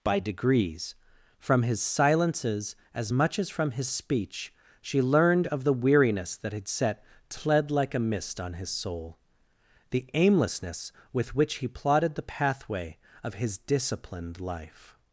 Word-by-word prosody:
By 100 -1 +2
degrees, 100 -3 0 0.4
from 130 -2 +3
his 115 -3 0
silences 140 -10 +2 0.2
as 120 0 -4
much 150 - +2
as 195 - -1
from 155 -5 -2
his 135 +1 -3
speech, 130 -6 -3 0.3
she 140 - 0
learned 165 +6 +5
of 145 -3 -4
the 145 - +5
weariness 125 -8 +3
that 110 -1 -7
had 105 -2 -7
set - - -1 0.3
tled 150 -1 +1
like 140 -1 0
a - - +1
mist 110 -6 -3
on 90 -1 -7
his 90 0 -8
soul, 80 -1 -5 0.7
the 125 0 -2
aimlessness 155 - +2 0.2
with 120 0 -3
which 150 +2 +2
he 130 - -4
plodded 150 +6 +1
the - - -6
pathway 110 - -4 0.3
of 115 -4 -6
his 110 -2 -3
disciplined 95 -10 -3
life. 85 -4 -11
125 Hz, 150 wpm, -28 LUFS, 100-145 Hz, 0.7 s, learned